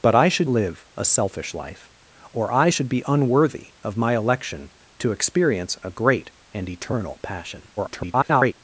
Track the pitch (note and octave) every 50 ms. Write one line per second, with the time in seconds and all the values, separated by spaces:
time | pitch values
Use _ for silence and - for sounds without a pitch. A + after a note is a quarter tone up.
0 | - A#2 A2 A#2+ C#3+ F3+ - - F3 C3+ B2 A2+ G2+ F2+ D#2+ - - - _ -
1 | - - - - G#2 F#2 - - D2+ - - E2 C#2 D2 F#2+ - - - _ _
2 | _ _ - - - - - A#2+ G#2+ G2+ A#2+ C3 D3+ F3 E3 - C#3 A#2+ B2+ B2
3 | - - C#3+ D3 C#3 A#2+ B2 C#3+ D#3+ C3+ - - - - _ _ - G#2+ G2 A2+
4 | A#2 A#2 A#2+ A2+ G#2+ A#2 B2+ C3 - - - D2 C#2 D2 _ _ _ _ _ _
5 | - A#2+ G2+ - - - _ F3+ F3+ D3+ A2+ F2+ F2+ - - - - F2+ F2+ -
6 | A2+ C3 C3 G#2 - - _ _ _ _ - G#2+ F#2 F#2 F2+ - - - A2 A#2
7 | G2 D#2 - - - - F#2+ F2 E2 - - - - - _ G#2 F#2+ - - -
8 | F#2 F2+ - B2+ C#3 - D#3 B2+ C3 A#2+ - _